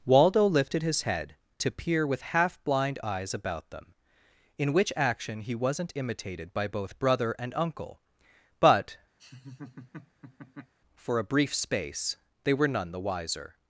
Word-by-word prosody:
Waldo 175 - +8
lifted 160 -2 +2
his 160 -2 +1
head - - -3 0.2
to - - +1
peer 160 -2 -1
with 135 -2 -2
half 170 +1 +1
blind 135 -1 0
eyes 95 -3 -4
about - - -6
them, - - -16 0.6
in 145 -1 0
which 190 +5 +4
action 115 -5 -1
he 115 +4 -6
wasn't 140 +9 -2
imitated 100 -9 -7
by 105 0 -1
both 100 -2 -7
brother 130 -3 +2
and 125 +1 -7
uncle; 165 -1 -4 0.6
but, - - +6 2.0
for 120 -1 -3
a 115 - 0
brief 140 +6 +1
space, - - -2 0.3
they 140 - +4
were 150 +2 +3
none 95 -11 -3
the 90 - -8
wiser. 90 -4 -5
130 Hz, 145 wpm, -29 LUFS, 105-150 Hz, 2.0 s, Waldo